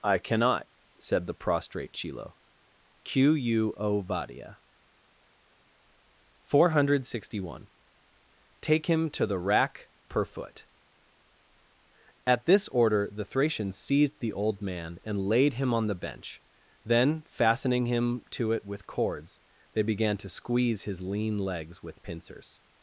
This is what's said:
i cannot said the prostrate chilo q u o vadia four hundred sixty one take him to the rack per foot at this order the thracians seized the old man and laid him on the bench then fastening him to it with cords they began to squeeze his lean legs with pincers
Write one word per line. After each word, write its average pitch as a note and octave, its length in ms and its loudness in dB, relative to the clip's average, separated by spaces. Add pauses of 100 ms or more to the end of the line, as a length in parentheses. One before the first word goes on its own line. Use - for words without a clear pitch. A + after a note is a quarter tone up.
i G2 140 2
cannot A2+ 500 0 (300)
said F2 300 -2
the F2 60 -6
prostrate E2 600 -4
chilo A#1+ 420 -10 (680)
q C#3 300 4
u A2+ 440 2
o G#2 240 2
vadia D2+ 560 -6 (1800)
four D#3+ 300 4
hundred C#3+ 340 2
sixty G#2 380 -6
one F2 240 -10 (920)
take D#3 260 0
him D#3+ 240 2
to A2+ 160 0
the G2 100 0
rack G#2 520 2 (200)
per G#2 160 0
foot - 400 -14 (1600)
at B2 220 2
this G3 220 4
order G#2+ 420 4
the G2+ 140 -6
thracians C3 520 -2
seized C#3+ 420 2
the A2+ 140 -2
old G#2 280 -2
man F2 420 -6
and G2+ 260 -2
laid B2+ 240 4
him B2+ 180 -2
on A2+ 140 2
the G#2 100 0
bench C#2+ 460 -10 (420)
then C3 460 2
fastening B2 560 2
him A#2+ 460 0
to A2 200 -2
it A2+ 140 -2
with G2 220 -10
cords E2+ 520 -4 (340)
they A2 100 2
began G#2+ 340 2
to G2 120 -10
squeeze A#2+ 540 0
his F#2+ 160 -6
lean G#2 380 -2
legs F2 460 -6
with E2 200 -12
pincers - 580 -12 (220)